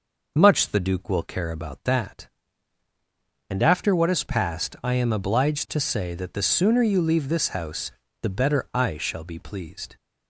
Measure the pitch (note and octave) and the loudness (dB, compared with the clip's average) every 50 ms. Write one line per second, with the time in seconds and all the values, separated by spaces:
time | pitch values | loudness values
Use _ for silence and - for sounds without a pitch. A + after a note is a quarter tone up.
0 | _ _ _ _ _ _ _ D3+ F#3 G3+ F#3 - - - - G2+ F2+ F#2 F#2+ F2+ | _ _ _ _ _ _ _ 6 6 8 6 6 -2 0 0 0 2 2 0 0
1 | - - G2 E2+ D#2+ - - F#2+ F2 E2 D#2+ D#2 D#2+ D2+ C2+ - _ - C3 B2+ | 0 0 0 0 0 -2 -4 -4 -2 -2 -4 -6 -6 -8 -10 -4 _ 0 0 0
2 | G2+ - - - - _ _ _ _ _ _ _ _ _ _ _ _ _ _ _ | 0 -4 -12 -20 -20 _ _ _ _ _ _ _ _ _ _ _ _ _ _ _
3 | _ _ _ _ _ _ _ _ _ _ G2 G2 A#2 C#3 F3+ - - G#3 F#3+ E3 | _ _ _ _ _ _ _ _ _ _ -2 2 4 4 4 4 2 2 2 4
4 | E3 E3+ F#3 - - - - B2 G2 E2+ E2 E2+ - - - - - B2 B2+ B2+ | 2 2 2 -2 -2 -2 -2 0 0 0 -2 -6 -8 -8 -8 -6 -2 0 0 2
5 | B2 A#2 A2 G#2 F#2 G2 G#2+ B2 C#3 D3+ D3+ C#3+ - _ - D3+ C3+ - - A2 | 2 2 0 0 0 0 2 2 2 2 0 -4 -6 _ -4 -4 -4 -2 -2 -2
6 | F#2 F2 F2 E2+ F#2 F2+ - G2+ - - - - F3+ G#3+ A#3 B3 A#3+ A3 G3 F#3+ | -2 -4 -4 -4 -6 -6 -4 -4 -2 0 0 2 2 4 4 4 2 2 2 2
7 | E3 D#3+ D#3+ E3 C#3+ C3+ D#3+ D#3+ - - - F#2 E2 D#2 D2+ - - - - _ | 2 2 2 0 0 0 -2 -2 -2 -4 -4 -4 -6 -6 -8 -8 -10 -10 -14 _
8 | _ _ _ _ - G#2 F#2+ G#2 B2+ C#3+ C#3+ C3+ - _ - B2 B2+ G#2 D#2 D2+ | _ _ _ _ -6 -4 -2 0 0 2 2 0 -2 _ -2 0 0 0 -2 -4
9 | - - - E2+ E2 E2+ E2+ E2+ - - G#2 G2 E2+ D#2+ - - - - - _ | -6 -6 -6 -8 -8 -8 -10 -10 -10 -8 -8 -8 -8 -8 -12 -14 -16 -16 -16 _
10 | _ _ _ _ _ | _ _ _ _ _